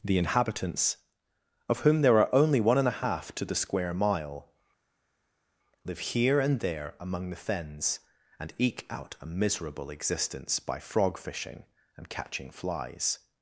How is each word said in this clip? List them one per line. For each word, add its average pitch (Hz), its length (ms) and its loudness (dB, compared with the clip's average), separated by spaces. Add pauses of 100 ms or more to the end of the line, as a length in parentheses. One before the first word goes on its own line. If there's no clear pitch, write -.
The 98 140 2
inhabitants, 95 800 0 (720)
of 120 120 2
whom 156 200 6
there 123 160 8
are - 160 6
only 147 260 6
one 117 200 6
and 135 80 4
a 113 120 0
half 101 360 -2
to 101 100 -4
the 90 80 -4
square 90 400 -2
mile, 85 580 -2 (1300)
live 90 160 -6
here 127 400 2
and 139 220 2
there 78 360 -4
among 90 320 -6
the 85 60 -6
fens 76 640 -4 (400)
and 80 180 -10
eke 123 320 -2
out - 300 -10
a - 60 -12
miserable 80 640 -2
existence - 680 -4
by 67 200 -6
frog 95 380 0
fishing - 480 -10 (320)
and - 100 -16
catching - 440 -8
flies. 76 680 -4 (220)